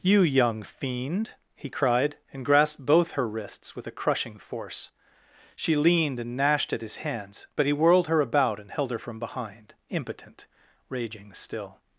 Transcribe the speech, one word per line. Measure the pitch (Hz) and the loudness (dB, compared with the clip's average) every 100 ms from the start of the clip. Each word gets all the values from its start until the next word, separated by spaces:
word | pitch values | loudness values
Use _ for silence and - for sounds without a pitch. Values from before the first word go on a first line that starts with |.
"You | 180 202 | 6 6
young | 165 135 120 110 | 6 6 4 0
fiend!" | 101 - 131 123 131 185 220 - _ | -10 -6 -4 -4 -2 -4 -4 -10 _
he | _ 143 | _ -10
cried, | - 131 120 147 - _ | 0 2 4 2 -4 _
and | 135 127 | -8 2
grasped | 143 151 - 127 | 4 4 -2 4
both | 165 165 | 4 4
her | - 117 | -2 -2
wrists | 110 104 - - - | -4 -8 -8 -8 -8
with | 117 | -12
a | |
crushing | - - 135 123 104 | -2 0 0 -4 -10
force. | - 117 101 - - _ _ _ _ _ - - | -10 -8 -6 -6 -8 _ _ _ _ _ -20 -6
She | - 151 | 0 4
leaned | 160 175 156 123 | 4 4 0 -4
and | 117 123 | -6 0
gnashed | 143 151 - | 2 2 0
at | 123 | -4
his | 110 - | -4 -6
hands, | 156 120 101 - - | -4 -6 -8 -14 -8
but | - 143 | 0 0
he | |
whirled | 143 165 180 170 | 4 6 6 4
her | 160 | 0
about | 131 147 123 101 | 2 2 2 -2
and | 104 | -6
held | - 131 | -4 -2
her | 117 | -4
from | - 110 | -6 -8
behind, | 113 135 110 107 107 - _ | -8 -6 -8 -12 -20 -20 _
impotent, | 180 127 - - - - _ _ _ _ | -6 -6 -10 -12 -20 -20 _ _ _ _
raging | 127 117 107 104 | -6 -6 -8 -12
still. | - - 113 98 95 _ | -8 -6 -6 -8 -12 _